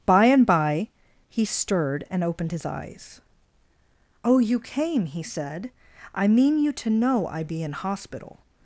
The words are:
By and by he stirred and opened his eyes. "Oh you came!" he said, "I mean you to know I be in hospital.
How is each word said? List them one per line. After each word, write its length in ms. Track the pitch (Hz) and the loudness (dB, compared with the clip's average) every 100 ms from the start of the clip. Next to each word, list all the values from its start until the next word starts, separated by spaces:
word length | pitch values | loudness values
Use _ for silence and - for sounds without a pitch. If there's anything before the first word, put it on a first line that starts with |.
By 200 | - 190 | 4 6
and 200 | 233 269 | 6 6
by 420 | 233 170 151 151 220 _ _ _ _ | 6 4 2 -2 -6 _ _ _ _
he 160 | - | -4
stirred 580 | 220 - - 185 143 143 - | -4 -4 -2 0 0 -4 -6
and 140 | 185 | -4
opened 280 | 170 165 165 | -4 -4 -6
his 140 | 165 | -6
eyes. 560 | 151 - - - - - _ _ _ _ _ _ _ _ _ _ | -6 -8 -12 -16 -20 -20 _ _ _ _ _ _ _ _ _ _
"Oh 160 | 240 254 | 2 2
you 200 | 220 240 | 4 -2
came!" 460 | - 269 330 302 | -2 -4 -2 -2
he 180 | 160 160 | -2 -6
said, 480 | 160 - 143 156 240 _ _ - - | -8 -8 -8 -10 -12 _ _ -20 -14
"I 140 | - 202 | -2 2
mean 320 | 226 269 302 | 4 4 2
you 120 | 294 | 0
to 160 | - 226 | -2 -2
know 380 | 220 247 247 175 | 0 2 0 -2
I 160 | 160 | -6
be 200 | 156 160 | -8 -6
in 80 | 156 | -6
hospital. 680 | 143 190 196 - - - - _ _ | -6 -6 -8 -10 -14 -14 -20 _ _